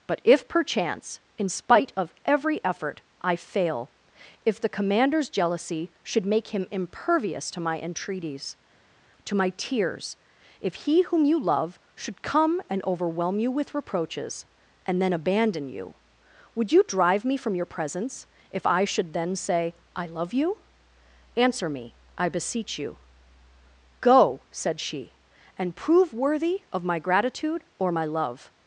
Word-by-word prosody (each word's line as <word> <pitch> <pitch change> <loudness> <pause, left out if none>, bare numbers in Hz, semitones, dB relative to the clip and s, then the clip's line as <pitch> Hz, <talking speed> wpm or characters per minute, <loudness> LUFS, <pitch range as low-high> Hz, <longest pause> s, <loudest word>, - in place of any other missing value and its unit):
But - - -2
if 465 +3 +8
perchance, 335 -3 -1 0.2
in 205 -4 -1
spite 240 +8 +5
of 185 -3 -3
every 305 +6 +2
effort, - - -3 0.2
I 180 -1 +2
fail, 170 - -2 0.5
if 225 -1 +2
the 225 - 0
commander's 250 +10 +2
jealousy 170 -2 -2
should 225 -4 0
make 215 +2 +1
him 195 -4 -3
impervious 205 - -1
to 180 - -9
my 165 -1 -2
entreaties, 165 -3 -6 0.7
to 205 - -2
my 190 -1 +3
tears, 210 +5 -3 0.4
if - - -3
he 315 +5 +4
whom 340 -3 +2
you 315 +3 +4
love 175 - 0
should 215 -5 -9
come 315 +4 +3
and 195 0 -2
overwhelm 175 +1 -1
you 240 +4 +1
with 290 +2 -3
reproaches 185 - -4 0.4
and 185 -1 0
then 185 -1 +2
abandon 180 -2 +1
you, 95 -8 -11 0.6
would 230 +2 -1
you 365 +4 +10
drive 190 +2 +3
me 265 +1 +1
from 230 -6 -3
your 175 -1 -2
presence 180 - -6 0.2
if 190 - -5
I 180 +3 +5
should 185 -4 -1
then 175 +2 -2
say, 170 -3 -1 0.2
'I 180 -1 -5
love 170 +4 -6
you'? 330 - +1 0.8
Answer 240 -8 +3
me, 120 -5 -9 0.2
I 180 0 +1
beseech 185 +5 -4
you." 145 - -7 1.0
"Go!" 255 +1 +7
said - - -3
she, - - -6 0.4
"and 180 -2 -4
prove 345 - +5
worthy 305 - 0
of 185 -2 -3
my 175 -1 0
gratitude, 250 - +1 0.2
or 185 -2 +1
my 165 -1 0
love." 155 -5 -4
190 Hz, 150 wpm, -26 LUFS, 175-255 Hz, 1.0 s, you